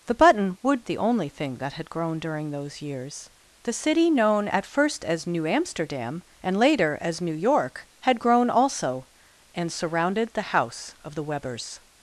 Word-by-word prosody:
The 240 - 0
button 205 - +7
wood 270 -1 +1
the 170 - -4
only 215 -7 +1
thing 140 -3 -7
that 135 +3 -6
had 160 -1 -10
grown 165 0 -4
during 155 -2 -5
those 145 0 -8
years. 140 -1 -9 0.3
The 235 - -3
city 310 +7 +3
known 215 -7 +3
at 190 0 0
first 295 +2 +1
as 165 +1 -2
'New 170 -2 -2
Amsterdam,' 160 - -2 0.2
and 185 +1 -1
later 230 - +4
as 170 0 -3
'New 170 -3 -3
York,' 235 - 0
had 255 -2 +2
grown 240 0 +5
also, 220 - +1 0.5
and 170 -2 -4
surrounded 180 +8 -1
the 215 - -1
house 125 - -1
of 155 -1 -13
the 160 -1 -5
Webbers. 140 -6 -7
175 Hz, 175 wpm, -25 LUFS, 150-235 Hz, 0.5 s, button